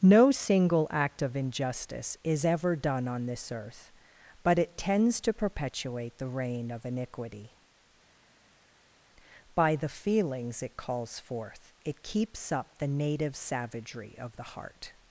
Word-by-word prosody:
No 220 +8 +12
single 180 - +5
act 145 -1 0
of 140 -3 -1
injustice 130 -2 -2
is 155 -2 +2
ever 170 +1 +3
done 135 -4 -1
on 125 0 -4
this 120 -1 -6
earth 115 -3 -10 0.5
but 175 0 +5
it 170 0 +2
tends 215 +5 +3
to 225 - +3
perpetuate 130 - -4
the 130 - -6
reign 120 -2 -4
of 115 -1 -9
iniquity. 120 -3 -8 1.9
By 160 -2 +5
the 155 0 -4
feelings 130 - -1
it 130 - -8
calls 120 -2 -5
forth 115 -5 -10
it 150 -1 -6
keeps 220 +1 -2
up - - -4
the 145 - -2
native 150 0 -1
savagery 115 -3 -5
of 120 -5 -12
the - - -13
heart. - - -13
135 Hz, 140 wpm, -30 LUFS, 120-170 Hz, 1.9 s, No